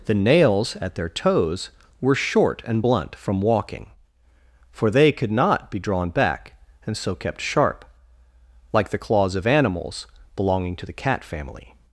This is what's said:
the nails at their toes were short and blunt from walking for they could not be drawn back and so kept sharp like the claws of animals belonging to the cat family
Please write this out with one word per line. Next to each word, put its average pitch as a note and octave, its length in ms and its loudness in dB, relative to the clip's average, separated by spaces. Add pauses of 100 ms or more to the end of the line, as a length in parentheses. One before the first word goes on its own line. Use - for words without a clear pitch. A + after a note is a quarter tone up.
the A2+ 80 0
nails G#2+ 640 4
at F#2 180 -6
their E2+ 140 -4
toes G2 600 -2 (300)
were C3 160 2
short - 500 0
and A2+ 180 -2
blunt A#2+ 340 0
from G2 260 -4
walking G#2+ 500 -2 (800)
for A2 200 0
they C#3+ 200 6
could A#2 200 -4
not C#3 400 0
be G#2 80 -6
drawn F2+ 320 -2
back F2+ 440 -2 (320)
and G#2+ 100 -6
so F#2+ 180 -6
kept - 260 -8
sharp - 440 0 (880)
like G#2+ 180 2
the - 80 -4
claws G2 360 2
of F#2+ 120 -2
animals A#2+ 600 0 (300)
belonging F#2 400 0
to F2 100 -12
the F2+ 60 -12
cat - 320 -4
family C#2 500 -12 (180)